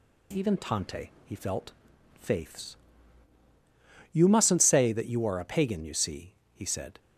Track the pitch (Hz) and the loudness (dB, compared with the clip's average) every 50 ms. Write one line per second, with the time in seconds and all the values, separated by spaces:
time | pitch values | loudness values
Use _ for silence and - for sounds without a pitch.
0 | _ _ _ _ _ _ 196 190 196 214 202 - - - 117 101 90 - - - | _ _ _ _ _ _ -6 -2 2 2 0 0 0 -2 -2 -2 -2 -6 -8 -10
1 | - - - - - _ 104 - - 101 95 - - - - _ _ _ _ _ | -10 -12 -18 -20 -14 _ -14 -8 -6 -4 -4 -4 -6 -10 -20 _ _ _ _ _
2 | _ _ _ - - - 113 85 78 - - - - - - _ _ _ _ _ | _ _ _ -18 -4 -4 -2 -2 -4 -10 -14 -16 -16 -16 -18 _ _ _ _ _
3 | _ _ _ - _ _ _ _ _ _ _ _ _ _ _ _ _ _ - - | _ _ _ -20 _ _ _ _ _ _ _ _ _ _ _ _ _ _ -20 -20
4 | - _ - 156 170 190 208 226 208 - 185 165 - - - 139 127 117 107 113 | -20 _ 4 4 6 6 6 6 4 4 4 4 4 4 6 4 4 2 0 -2
5 | - - 117 120 113 107 92 90 87 - - 165 151 117 104 80 80 78 73 - | -4 -4 -4 -2 -2 -2 -2 -4 -6 -4 0 0 0 0 -2 -6 -8 -8 -4 -4
6 | - 87 76 71 87 95 _ _ _ _ _ _ 101 - - - 69 65 - - | -4 -4 -6 -12 -14 -18 _ _ _ _ _ _ -8 -8 -8 -8 -8 -14 -16 -20
7 | _ _ _ | _ _ _